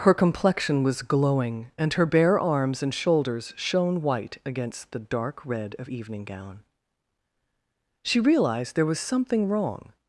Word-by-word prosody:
Her 190 Hz, -2 st, +7 dB
complexion 175 Hz, -5 st, +2 dB
was 135 Hz, -1 st, 0 dB
glowing, 125 Hz, -4 st, 0 dB
and 155 Hz, -1 st, 0 dB
her 170 Hz, -2 st, +3 dB
bare 165 Hz, +5 st, +5 dB
arms 140 Hz, -5 st, 0 dB
and 135 Hz, -3 st, -2 dB
shoulders 135 Hz, -9 st, 0 dB
shone 180 Hz, -1 st, 0 dB
white 125 Hz, -7 st, -3 dB
against 125 Hz, -4 st, -7 dB
the 125 Hz, -, -7 dB
dark 120 Hz, +7 st, -6 dB
red 110 Hz, -5 st, -6 dB
of 130 Hz, +2 st, -13 dB
evening 110 Hz, -5 st, -10 dB
gown. 95 Hz, +1 st, -14 dB, 1.4 s
She 240 Hz, -, +2 dB
realized 230 Hz, -, +2 dB
there 160 Hz, -, +3 dB
was 160 Hz, 0 st, -1 dB
something 250 Hz, -5 st, 0 dB
wrong. 210 Hz, +1 st, -3 dB
140 Hz, 150 wpm, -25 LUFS, 120-175 Hz, 1.4 s, Her